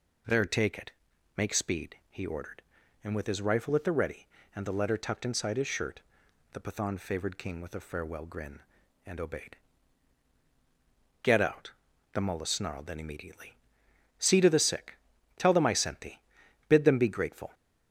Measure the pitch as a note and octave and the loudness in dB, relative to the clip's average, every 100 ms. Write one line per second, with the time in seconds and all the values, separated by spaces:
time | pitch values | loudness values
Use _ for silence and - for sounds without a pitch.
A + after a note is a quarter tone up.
0 | _ _ - G2+ G2 - G#2+ - - _ | _ _ 0 2 2 2 0 -2 -16 _
1 | _ _ _ - G#2 - - E2+ C#2+ - | _ _ _ -2 0 -2 -2 -4 -6 -16
2 | _ - F#2 D#2 C#2 - _ _ _ _ | _ -10 -6 -6 -10 -16 _ _ _ _
3 | G#2 G#2 G2+ G2 G#2 A2+ - D3 E3 D3+ | -4 -4 -2 -2 0 0 2 0 2 0
4 | F#2 - _ - _ G2+ G2+ G2 G#2 G#2+ | 0 -2 _ -20 _ -8 -4 -2 0 0
5 | - G#2+ B2 A#2 G#2+ A2+ C#3 - D2 - | -2 -4 -4 -4 -4 -4 -4 -4 -6 -8
6 | _ _ _ _ _ G#2+ - - G2+ F#2+ | _ _ _ _ _ -12 -10 -4 -4 -4
7 | - F#2+ F#2 - G2 E2+ F2 G2 - F2+ | -4 -4 -4 -8 -10 -10 -10 -12 -8 -8
8 | D#2+ D#2+ E2 E2 D2 C#2+ _ _ _ _ | -6 -8 -10 -10 -12 -14 _ _ _ _
9 | - E2+ E2 D#2 - - _ _ _ _ | -14 -10 -8 -10 -14 -20 _ _ _ _
10 | _ _ _ _ _ _ _ _ _ _ | _ _ _ _ _ _ _ _ _ _
11 | _ _ - A2 F#2+ - - _ _ _ | _ _ 2 4 2 -2 -18 _ _ _
12 | _ - G2 E2+ D2+ - F#2+ C#2 D2+ D#2 | _ -4 -4 -4 -6 -4 -6 -8 -10 -10
13 | D#2 D2 - - - _ _ _ _ _ | -10 -12 -16 -20 -20 _ _ _ _ _
14 | _ _ - F#3+ F3+ D#3 - - - - | _ _ 4 6 8 6 2 -2 -10 -20
15 | _ _ _ - F3+ F3+ C3+ F#2 - C#2+ | _ _ _ 2 4 6 4 2 -2 -6
16 | - - _ _ - _ _ D3+ D3+ C3 | -16 -18 _ _ -20 _ _ 8 8 6
17 | A#2 G2 D#2+ - - - _ _ _ | 2 2 -4 -6 -16 -16 _ _ _